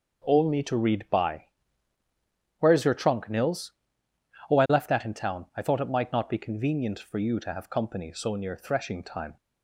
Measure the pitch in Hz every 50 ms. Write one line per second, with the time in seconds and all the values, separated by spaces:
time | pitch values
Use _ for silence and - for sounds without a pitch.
0 | _ _ _ _ - - 143 151 160 160 147 143 143 - 131 117 113 113 110 101
1 | - _ - 95 87 82 78 78 _ _ _ _ _ _ _ _ _ _ _ _
2 | _ _ _ _ _ _ _ _ _ _ _ _ - 156 170 147 - 147 123 -
3 | - 156 131 110 - - 107 110 123 156 175 - - - _ _ _ _ _ _
4 | _ _ _ _ _ _ _ - - - 147 139 135 135 147 143 - - 143 120
5 | - 113 104 - - 101 92 90 90 _ _ 113 104 - 143 123 139 - 131 123
6 | 123 - - - - - 127 - - - 107 107 120 143 156 151 127 110 98 -
7 | - _ - 104 104 117 120 104 - 98 82 95 - _ - 123 113 110 - 95
8 | 85 80 - - - 113 104 101 98 95 90 - - - 139 131 - - 101 87
9 | 90 - - 87 78 76 76 _ _ _ _ _